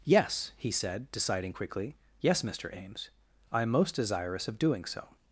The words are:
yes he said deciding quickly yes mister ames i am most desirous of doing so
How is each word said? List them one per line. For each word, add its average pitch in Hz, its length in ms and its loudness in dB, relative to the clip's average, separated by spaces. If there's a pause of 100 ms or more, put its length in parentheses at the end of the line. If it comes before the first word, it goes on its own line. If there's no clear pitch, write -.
yes - 540 4
he 117 140 -4
said 95 400 -2
deciding 92 420 0
quickly 101 460 -6 (240)
yes 165 240 4
mister 90 280 -6
ames 98 380 -12 (420)
i 117 120 2
am 113 60 0
most 160 260 4
desirous 92 520 -2
of 113 120 -8
doing 127 260 2
so - 220 -8 (240)